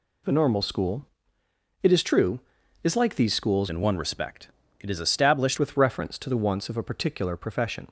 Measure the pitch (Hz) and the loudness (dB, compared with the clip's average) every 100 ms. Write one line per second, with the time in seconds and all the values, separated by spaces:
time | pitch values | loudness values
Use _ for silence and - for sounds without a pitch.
0 | _ _ - 143 147 104 - - 90 113 | _ _ 0 2 4 2 -2 -2 -2 -2
1 | - _ _ _ _ _ _ _ 190 180 | -10 _ _ _ _ _ _ _ 4 4
2 | - 254 92 120 _ _ _ _ 170 233 | 4 2 2 -2 _ _ _ _ -2 0
3 | 240 - 113 - 113 98 98 82 104 92 | 0 2 0 0 0 0 0 0 0 0
4 | 76 - 76 - - _ _ _ 98 87 | -4 -4 -8 -8 -20 _ _ _ -6 -4
5 | 85 - 139 147 131 - 143 - 131 - | -2 2 4 4 0 0 -2 2 2 2
6 | 78 - - 123 104 98 - 113 104 110 | -8 -8 -4 0 0 0 -4 -6 -6 -4
7 | 156 - 92 87 110 - 113 - 98 | -6 -2 -4 -4 -6 -4 -4 -4 -10